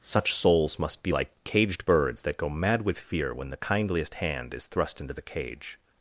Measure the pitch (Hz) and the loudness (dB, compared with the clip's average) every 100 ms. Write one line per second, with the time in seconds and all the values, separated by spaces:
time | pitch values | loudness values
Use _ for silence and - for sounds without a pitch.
0 | - - - - 90 85 76 - 78 - | 2 2 2 4 6 6 4 -2 -4 -4
1 | 92 73 - _ - 107 110 90 - 82 | -2 0 -2 _ 0 2 2 0 4 4
2 | 69 60 - 73 76 76 95 113 101 90 | 4 -2 -6 -4 -4 0 0 2 0 -4
3 | - 87 67 64 67 69 - 104 104 85 | -4 -2 -2 -4 -8 -8 -2 0 2 0
4 | 76 - 85 69 62 60 - 92 76 - | -2 -4 -4 -4 -6 -10 -4 -2 -2 -4
5 | 71 71 - 82 62 57 - - _ _ | -8 -10 -8 -6 -6 -10 -14 -16 _ _